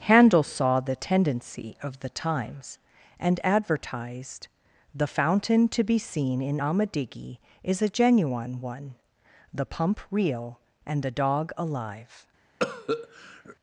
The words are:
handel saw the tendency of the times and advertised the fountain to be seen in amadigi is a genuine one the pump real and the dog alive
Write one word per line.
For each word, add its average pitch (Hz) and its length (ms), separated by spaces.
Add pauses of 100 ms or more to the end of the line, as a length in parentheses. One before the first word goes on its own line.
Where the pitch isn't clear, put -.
handel 220 400
saw 131 380
the 131 160
tendency 147 880
of 135 160
the 131 100
times 143 720 (400)
and 175 240
advertised 131 1040 (480)
the 143 100
fountain 202 640
to 226 160
be 226 140
seen 131 420
in 143 180
amadigi 139 840 (240)
is 185 180
a 208 80
genuine 131 720
one 127 340 (580)
the 135 140
pump 175 360 (100)
real 123 500 (240)
and 147 180
the 135 80
dog 143 460
alive 120 680 (1400)